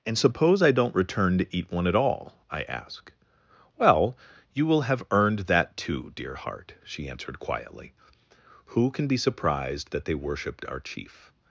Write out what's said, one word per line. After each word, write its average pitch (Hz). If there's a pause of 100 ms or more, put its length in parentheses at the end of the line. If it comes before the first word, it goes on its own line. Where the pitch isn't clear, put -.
"And 113
suppose 165
I 156
don't 123
return 92
to -
eat 90
one 87
at 90
all?" - (120)
I 73
ask. - (680)
"Well! 117 (360)
you 143
will 160
have 127
earned 104
that 87
too, 76
dear 64
heart," - (100)
she -
answered -
quietly. - (760)
Who 123
can 147
be 135
surprised 71
that -
they 82
worshipped 71
our 67
Chief? - (180)